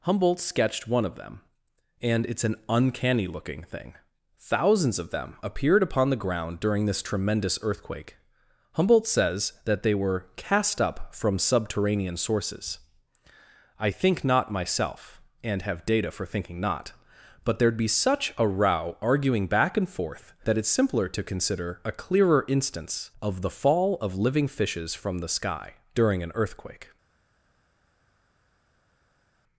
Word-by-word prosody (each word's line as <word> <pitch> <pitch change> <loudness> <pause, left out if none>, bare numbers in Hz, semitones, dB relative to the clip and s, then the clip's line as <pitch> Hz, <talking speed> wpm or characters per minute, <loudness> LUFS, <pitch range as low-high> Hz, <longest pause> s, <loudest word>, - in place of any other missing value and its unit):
Humboldt 180 -1 +3
sketched 110 -11 0
one 120 -1 +2
of 90 - -6
them, - - -16 0.6
and 115 -1 +1
it's 120 - -4
an 110 -1 0
uncanny 125 -2 +2
looking 80 -3 -9
thing. - - -13 0.4
Thousands 175 - +2
of 85 -2 -7
them - - -6
appeared 190 +9 +3
upon 135 -7 +2
the 135 - +2
ground 85 -6 -4
during 105 +1 +1
this 100 0 -1
tremendous 100 -1 0
earthquake. 105 -2 -6 0.6
Humboldt 220 +7 +5
says 100 - +1
that 105 -2 0
they 110 -2 +3
were 95 -2 -2
cast 205 +1 +1
up - - -2
from 105 -3 0
subterranean 105 -3 +1
sources. 105 +3 -2 1.0
I 105 -1 0
think 185 - +1
not 130 -5 +3
myself, 90 -3 -3 0.2
and 100 -5 -3
have 95 -4 -5
data 110 -1 +1
for - - -8
thinking 85 +1 -6
not, 105 - -3 0.5
but - - -1
there'd 115 -2 +4
be 110 -1 -1
such 270 - +3
a 115 - +3
row 95 -4 +1
arguing 125 -4 +2
back - - +3
and - - +1
forth - - -8
that 110 0 +2
it's 110 0 +1
simpler 260 +1 +2
to 100 - -5
consider 90 -2 -3
a 110 - -3
clearer 185 - +4
instance 90 - -2
of 100 -3 -4
the 95 - -2
fall 180 +7 +2
of 100 - -5
living 130 +9 +2
fishes 95 - -3
from 100 -3 -5
the 85 -1 -7
sky, - - -3 0.2
during 105 -6 +2
an 85 - -8
earthquake. - - -6
110 Hz, 145 wpm, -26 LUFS, 95-130 Hz, 1.0 s, Humboldt